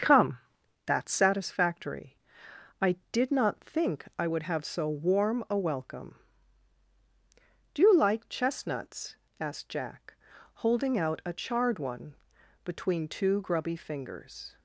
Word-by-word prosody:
"Come! - - +7 0.5
That's - - 0
satisfactory. 190 -3 +1 0.6
I 180 -2 +3
did 250 +2 +2
not 245 -7 +2
think 315 - -2
I - - 0
would 165 -1 -1
have 160 -2 -2
so 155 - -3
warm 200 +10 +1
a 205 - +1
welcome!" 150 -9 -4 1.6
"Do 315 - 0
you 410 -1 +10
like 225 -7 +3
chestnuts?" 260 +2 -3 0.2
asked - - -6
Jack, - - -8 0.4
holding 240 +3 +1
out 160 -1 -1
a 175 - -2
charred 235 +1 -1
one 130 +2 -7 0.5
between 175 -3 -2
two 195 +4 +1
grubby 170 -3 -2
fingers. 145 -5 -10
185 Hz, 120 wpm, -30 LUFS, 160-230 Hz, 1.6 s, you